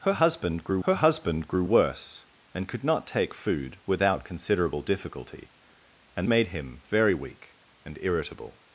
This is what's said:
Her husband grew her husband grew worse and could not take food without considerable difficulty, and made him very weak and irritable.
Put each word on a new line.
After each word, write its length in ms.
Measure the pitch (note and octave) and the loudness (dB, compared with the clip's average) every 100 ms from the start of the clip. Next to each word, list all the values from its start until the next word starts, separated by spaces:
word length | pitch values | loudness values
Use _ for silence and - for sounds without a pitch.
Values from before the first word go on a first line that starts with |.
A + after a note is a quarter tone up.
Her 120 | - | 0
husband 500 | G2 E3 - F2 E2+ | 4 2 2 -2 -4
grew 160 | - F#2+ | -2 0
her 120 | F#2 | 2
husband 520 | F#2+ D#3 D#3+ F2+ D#2+ D#2 | 4 4 2 -2 -2 0
grew 160 | F#2 | 0
worse 640 | F2+ A2+ D2+ C2+ - - - _ _ | 4 4 4 -2 -10 -14 -20 _ _
and 160 | F#2 F#2+ | -8 -6
could 160 | A2+ | -4
not 220 | C#3 D3+ - | -2 -2 -2
take 260 | A2 F2+ | -2 -2
food 440 | - A2 D#2+ C2 - - | -2 -2 -2 -4 -10 -2
without 360 | F#2 G2 D#2 | 2 4 2
considerable 600 | - E2+ - G2 E2+ D2 | -4 -8 0 2 2 0
difficulty, 680 | C#2+ F#2+ - - A#1+ - - _ _ _ _ _ _ | -2 -2 -2 -10 -12 -16 -18 _ _ _ _ _ _
and 140 | - F#2+ | -4 2
made 220 | A#2 G2+ | 2 2
him 340 | E2+ C2+ B1+ - | -4 -8 -12 -2
very 260 | G#2+ A2 | 2 4
weak 400 | E2 C2+ A#1 - _ _ _ | 2 -4 -12 -20 _ _ _
and 140 | D2+ D2+ | -14 -6
irritable. 560 | F#2 E2+ D2 - A1+ - _ | -2 -2 -4 -10 -14 -16 _